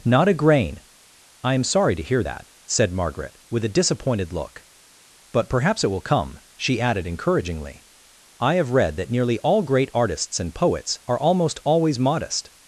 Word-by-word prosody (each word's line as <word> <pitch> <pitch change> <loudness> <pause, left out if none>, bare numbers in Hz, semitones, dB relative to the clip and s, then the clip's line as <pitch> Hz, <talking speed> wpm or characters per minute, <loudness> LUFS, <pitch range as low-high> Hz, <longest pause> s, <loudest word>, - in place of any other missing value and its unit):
"Not 125 +9 +5
a 205 - +6
grain." 150 - +3 0.6
"I 125 +1 +1
am 130 -1 +1
sorry 195 +9 +3
to - - -6
hear 130 -3 0
that," - - -8 0.2
said 90 - +2
Margaret, 85 -6 -5
with 115 -1 -2
a 110 - -4
disappointed 130 - +1
look. 85 -3 -9 0.7
"But - - +1
perhaps 165 - +1
it - - +1
will 95 - -3
come," - - -1 0.2
she 130 -3 0
added 120 -3 0
encouragingly. 85 - -4 0.5
"I 160 - +2
have 170 -9 +1
read 120 - +2
that 95 +7 -7
nearly 120 -2 0
all 210 - +3
great 135 -6 +1
artists 120 -1 -1
and - - -7
poets - - -1
are 120 -1 -1
almost 170 -1 +2
always 155 -2 +2
modest. 135 +4 -1
130 Hz, 175 wpm, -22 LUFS, 105-155 Hz, 0.7 s, a